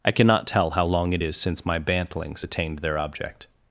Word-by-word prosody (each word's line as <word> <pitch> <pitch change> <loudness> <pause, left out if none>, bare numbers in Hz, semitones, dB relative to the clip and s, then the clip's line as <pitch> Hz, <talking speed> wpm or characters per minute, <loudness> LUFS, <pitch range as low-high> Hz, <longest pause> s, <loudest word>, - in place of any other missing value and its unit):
I - - +5
cannot 115 -2 +5
tell 80 - +2
how 90 +1 +2
long 85 0 +1
it 85 -1 -1
is 80 -2 -2
since 90 -3 -1
my 85 -1 0
bantlings 90 +3 -3
attained 80 -2 -4
their 75 0 -2
object. 75 -2 -7
85 Hz, 210 wpm, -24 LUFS, 80-90 Hz, -, I